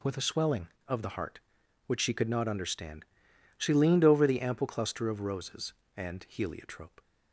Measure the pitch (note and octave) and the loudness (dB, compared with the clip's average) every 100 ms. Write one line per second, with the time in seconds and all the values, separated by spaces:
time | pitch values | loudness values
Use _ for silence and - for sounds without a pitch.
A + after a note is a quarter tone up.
0 | C3+ C3 - - D#3+ A#2+ E2+ _ - B2+ | -4 -4 -4 0 0 -2 -6 _ -6 -6
1 | G2+ - D#2+ - _ _ _ _ - A#2+ | -4 -6 -8 -10 _ _ _ _ -4 -2
2 | - A2+ A2+ A#2 A2+ G2+ F2 - E2 D#2 | -2 -2 -2 0 -2 -4 -6 -8 -10 -14
3 | - _ _ _ _ _ - D3 D#3 F3 | -20 _ _ _ _ _ 2 4 6 8
4 | D#3+ D3 C#3+ B2+ B2+ A#2 C#3 - A2 - | 8 8 4 2 -2 -2 -4 -2 -4 -2
5 | A2+ G#2 G2+ G2 - - - _ _ - | -4 -2 -4 -6 -8 -12 -14 _ _ -10
6 | F2+ F2+ - - E2+ E2+ - - D#2+ - | -8 -10 -12 -6 -6 -6 -14 -16 -16 -20
7 | _ _ _ | _ _ _